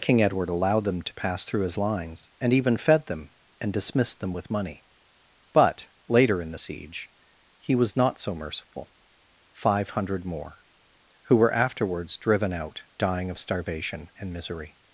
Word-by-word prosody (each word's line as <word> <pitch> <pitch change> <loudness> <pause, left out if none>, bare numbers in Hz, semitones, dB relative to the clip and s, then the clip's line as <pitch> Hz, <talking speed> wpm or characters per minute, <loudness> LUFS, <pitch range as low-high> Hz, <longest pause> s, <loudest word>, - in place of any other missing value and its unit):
King 120 -4 +4
Edward 95 -3 +1
allowed 95 +5 +1
them 95 -4 -2
to - - -5
pass 90 0 -2
through 105 - -2
his 90 -3 -2
lines, 100 -6 -3
and 120 -2 +2
even 130 -2 +4
fed 155 +5 +4
them, 80 -5 -9 0.3
and 100 - -2
dismissed 115 +5 +4
them 95 -3 -5
with 90 0 -9
money; 100 -8 -5 0.7
but, - - +4 0.2
later 115 -6 +5
in 80 -1 -9
the 80 - -6
siege, - - -4 0.5
he - - -2
was 120 -5 +2
not 125 +1 +2
so 100 - -2
merciful, 75 -2 -9 0.6
five 100 -1 0
hundred 95 -3 -3
more, 85 -5 -10 0.6
who - - +5
were 115 0 +5
afterwards 105 -8 -1
driven 105 -3 +1
out, 80 -3 -8
dying 90 -2 -2
of 90 - -4
starvation 85 -3 -2
and 95 -3 -9
misery. 85 -3 -8
95 Hz, 165 wpm, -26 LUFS, 85-110 Hz, 0.7 s, later